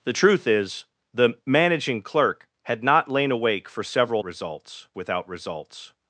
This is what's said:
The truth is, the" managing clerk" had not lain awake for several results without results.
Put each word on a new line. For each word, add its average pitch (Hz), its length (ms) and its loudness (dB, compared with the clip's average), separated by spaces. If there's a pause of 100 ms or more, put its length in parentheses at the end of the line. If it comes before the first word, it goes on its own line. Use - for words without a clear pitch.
The - 100 -4
truth 190 340 4
is, 104 400 0 (260)
the" 120 220 4 (120)
managing 143 560 2
clerk" 131 440 0 (160)
had 117 200 -4
not 143 280 2
lain 139 200 0
awake 113 380 0
for 107 160 -10
several 117 380 0
results 85 720 -12
without 90 320 -6
results. 85 680 -12 (160)